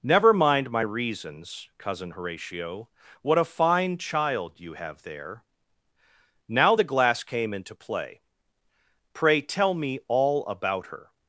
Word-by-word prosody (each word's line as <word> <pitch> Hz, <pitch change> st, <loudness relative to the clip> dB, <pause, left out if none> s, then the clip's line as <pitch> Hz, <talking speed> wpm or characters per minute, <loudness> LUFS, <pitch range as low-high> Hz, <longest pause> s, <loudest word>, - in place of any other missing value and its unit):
"Never 225 Hz, +3 st, +7 dB
mind 145 Hz, -, +3 dB
my 115 Hz, -1 st, 0 dB
reasons, 110 Hz, -7 st, -6 dB
Cousin 95 Hz, -3 st, -8 dB
Horatio. 90 Hz, +4 st, -9 dB, 0.3 s
What 155 Hz, +5 st, +3 dB
a 165 Hz, -, +3 dB
fine 175 Hz, +2 st, +1 dB
child 150 Hz, -, -3 dB
you 85 Hz, -2 st, -14 dB
have -, -, -12 dB
there;" -, -, -13 dB, 1.0 s
now 130 Hz, -, +5 dB
the 215 Hz, -2 st, +4 dB
glass 125 Hz, -4 st, +2 dB
came 115 Hz, -4 st, -4 dB
into 95 Hz, -2 st, -10 dB
play; -, -, -8 dB, 0.9 s
"pray 155 Hz, -2 st, +4 dB
tell 190 Hz, +6 st, 0 dB
me 140 Hz, -6 st, -5 dB
all 135 Hz, +4 st, +2 dB
about 95 Hz, -2 st, -4 dB
her." -, -, -16 dB
130 Hz, 135 wpm, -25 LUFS, 100-160 Hz, 1.0 s, Never